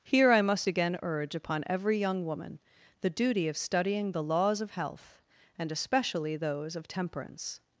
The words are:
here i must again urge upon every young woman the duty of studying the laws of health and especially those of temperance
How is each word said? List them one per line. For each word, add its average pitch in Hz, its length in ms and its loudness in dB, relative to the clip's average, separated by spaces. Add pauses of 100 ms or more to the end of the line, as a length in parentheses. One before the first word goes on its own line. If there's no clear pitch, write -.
here 262 280 6
i 220 100 8
must 202 300 2
again 175 360 0
urge 151 320 -2
upon 156 320 -4
every 202 320 0
young 190 260 -2
woman 151 340 -6 (420)
the 185 100 0
duty 208 380 2
of 147 80 -4
studying 196 560 0
the 165 100 -2
laws 185 380 2
of 214 120 -6
health - 460 -8 (400)
and 160 120 -4
especially 156 680 -2
those 151 400 -4
of 165 120 -10
temperance - 720 -8 (200)